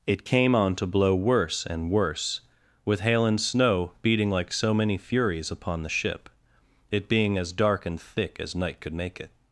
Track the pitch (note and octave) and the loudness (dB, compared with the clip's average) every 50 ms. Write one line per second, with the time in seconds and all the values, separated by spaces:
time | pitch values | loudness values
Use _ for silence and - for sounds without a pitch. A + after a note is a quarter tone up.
0 | _ - G2+ F#2+ - - C3 B2+ B2+ B2+ B2+ A2+ G2+ F#2+ F#2 - G2+ F2+ F#2 G2 | _ -2 -2 -2 0 2 4 4 4 6 4 4 4 2 0 -2 -4 0 2 2
1 | G2 F#2+ F#2+ F#2 F#2+ A#2 B2+ A#2 F2 D#2+ - - - - E2+ E2 E2 E2+ F#2 G#2+ | 4 4 4 2 2 2 2 2 0 -2 -4 -8 -6 -6 -6 -4 -2 0 0 0
2 | G2 D#2 D2+ - - - - - _ _ _ _ _ _ _ _ _ G#2 G#2 F#2+ | 0 0 -4 -6 -8 -8 -8 -10 _ _ _ _ _ _ _ _ _ -2 -2 0
3 | G2 A#2 A#2 A#2 A#2 A2+ A2 G#2 - - - B2 B2+ B2 G2 F2+ F2 F2 - _ | 2 2 2 2 2 2 0 0 -2 -2 0 2 2 2 2 0 -2 -4 -8 _
4 | - A2+ A2+ G#2+ G#2 G2+ G2 F2+ F2 - - - - A2 G#2+ G#2+ A2 G#2+ G2+ F#2 | 0 2 2 2 2 0 0 0 -2 -4 -4 -2 0 0 2 2 2 0 -2 -4
5 | - - A#2+ B2+ B2 G#2 E2+ D#2+ D#2 - E2+ - - F2+ E2+ E2 D#2+ D#2 - - | -4 -2 0 0 0 0 -2 -4 -6 -8 -10 -8 -6 -6 -4 -4 -6 -6 -6 -4
6 | - G2 E2+ - _ - _ _ _ _ _ _ _ _ _ _ _ _ G#2 G#2 | -4 -4 -6 -6 _ -20 _ _ _ _ _ _ _ _ _ _ _ _ -4 -4
7 | G2 _ A2+ A2 G#2+ G2+ G2+ F#2+ F2+ E2+ F2 F#2+ G#2+ G#2 G2+ F#2 - F#2 E2 D#2+ | 0 _ 2 2 2 2 0 -2 -2 -4 -2 0 2 2 2 0 -2 -6 -8 -8
8 | - - - A2+ G2+ - _ - - E2 - F2+ F2+ E2 - _ - D#2 D#2 E2+ | -10 -6 -4 -4 -4 -4 _ -10 -10 -6 -4 -4 -4 -4 -6 _ -10 -8 -6 -6
9 | F2 F2+ - - - - _ _ _ _ | -6 -6 -8 -12 -16 -16 _ _ _ _